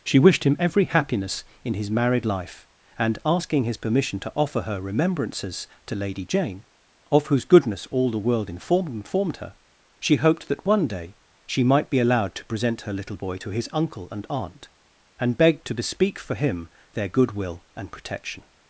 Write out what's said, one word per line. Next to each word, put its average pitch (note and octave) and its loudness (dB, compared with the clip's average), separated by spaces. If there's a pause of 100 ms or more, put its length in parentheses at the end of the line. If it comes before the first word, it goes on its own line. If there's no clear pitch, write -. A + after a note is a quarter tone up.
She - 4
wished E3 6
him C#3+ 4
every F3 2
happiness B2 -2 (200)
in A#2+ -2
his G2+ -4
married A#2+ 0
life, F#2+ -6 (300)
and, A2+ 0
asking D#3 0
his A2+ -2
permission A#2 0
to - -8
offer C#3+ -2
her F#2+ -6
remembrances A2 -4 (200)
to A2+ -6
Lady G2 -6
Jane G#2 -4 (480)
(of D3 6
whose C3+ 2
goodness A#2+ 4
all B2+ 0
the G#2+ -2
world A2+ 0
informed E3 -2
informed D3 -4
her), - -12 (440)
she D3+ 4
hoped D#3 2
that - -2
one G3 2
day F#2 -8 (300)
she - 0
might C3+ 4
be C3 2
allowed A#2+ 2
to - -12
present A2+ -2
her G#2 -6
little G2 -8
boy F#2 -6
to F#2 -10
his G#2+ -4
uncle D#3 -4
and G#2 -10
aunt, G#2+ -8 (500)
and B2 -2
begged D#3+ 4
to - -6
bespeak F3+ -2
for - -8
him G2 -2 (240)
their G#2 -4
good A#2+ 2
will F#2 -8 (100)
and F#2 -12
protection. - -12 (260)